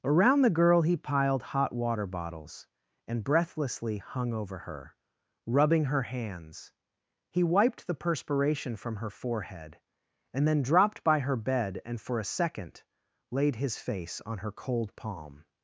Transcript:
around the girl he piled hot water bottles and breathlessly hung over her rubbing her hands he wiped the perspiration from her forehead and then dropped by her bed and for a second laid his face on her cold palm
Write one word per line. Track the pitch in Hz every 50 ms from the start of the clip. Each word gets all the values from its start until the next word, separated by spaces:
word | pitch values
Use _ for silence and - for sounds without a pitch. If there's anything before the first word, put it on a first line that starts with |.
| -
around | 131 147 165 196 240 285 285
the | 269 233
girl | 165 160 170 170 175 175
he | 156 160 180
piled | 170 - - 143 139 139 139 135 131 -
hot | - - 139 139 - -
water | 120 120 117 117 107 104
bottles | 95 92 87 85 82 82 80 76 78 - - - _ _ _ _ _ _ _ _
and | - 120 117 101
breathlessly | 127 143 165 170 165 - 160 147 127 - - 120 113 107
hung | 101 - - - 131 123 120
over | 117 110 107 92 95 87
her | - 90 78 71 67 - _ _ _ _ _ _ _ _ _ _ _
rubbing | 113 120 139 151 147 165 160 151
her | 127 147 139 117
hands | - 131 127 117 107 92 87 80 78 - - - - _ _ _ _ _ _ _ _ _ _ _ _
he | _ 180 175
wiped | 165 170 196 220 262 - - -
the | - 160
perspiration | _ - 175 160 - - - 147 139 139 147 156 - - 127 113
from | 101 - 117 110
her | 98 113 104
forehead | - - - 123 117 107 98 - 98 85 78 78 78 _ _ _ _ _ _ _ _ _ _ _
and | - 131 147
then | 156 156 151
dropped | 131 127 151 180 202 214 - - _
by | 165 156 151
her | 127 139 135
bed | 117 107 135 131 127 107 98 92 92 _
and | 120 120 113
for | - - 123
a | 113 104
second | - - - 170 160 - - 90 80 _ - _ _ _ _ _ _ _ _ _ _
laid | 123 135 143 147 127
his | 107 139 127 -
face | - - - 110 95 85 85 - -
on | - - 113 95
her | 90 107
cold | - - - - 123 117 113 107 _
palm | - - 110 98 85 76 73 71 71 - _ _ _